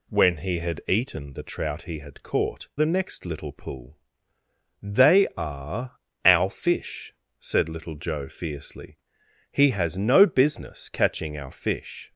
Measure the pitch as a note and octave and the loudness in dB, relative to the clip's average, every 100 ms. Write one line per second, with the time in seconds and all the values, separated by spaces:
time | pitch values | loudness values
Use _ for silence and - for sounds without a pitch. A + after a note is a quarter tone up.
0 | _ G2+ F#2 D#2+ F#2 E2+ E2+ D#2+ - G2 | _ 4 4 4 -2 -2 -2 -4 0 -2
1 | B2+ D#2 C#2+ C2+ D2 - D#2 D2 - D#2+ | 0 -6 -8 -8 -8 -4 -4 -4 -6 -8
2 | C#2+ - - C3 D#2 - - - D#3 F3+ | -8 -14 -4 0 0 -4 -14 -2 0 0
3 | - - E2+ D#2+ D2+ - D#2+ C2 B1 D2+ | -2 -6 -4 -4 -6 -8 -8 -8 -10 -20
4 | _ _ _ _ _ _ _ _ G2+ G#2 | _ _ _ _ _ _ _ _ -4 4
5 | C3+ F#3+ - - D#2 C#2+ C#2+ G2 B2+ _ | 6 6 4 -2 -4 -4 -4 -4 -6 _
6 | _ _ - E2+ G2 - F3 D#3 - - | _ _ 4 4 2 0 0 0 -2 -12
7 | - _ _ _ - G2+ D#2+ D#2+ - D2+ | -14 _ _ _ 0 0 2 -4 -6 -6
8 | E2+ D2+ C#2 - D#2+ C#2+ - D2 - - | -4 -4 -6 -6 -6 -6 -8 -12 -14 -18
9 | _ _ _ _ _ - D#3+ G2+ E2+ E2+ | _ _ _ _ _ 2 2 4 -2 0
10 | G#2 C#3+ F#3+ C#3 D3 - - - - - | 4 6 6 6 2 2 -8 -8 -10 0
11 | G2+ - D#2 D2 C2+ - A2 E2 - - | 0 0 -6 -6 -8 -6 -4 -4 -6 -16
12 | - | -16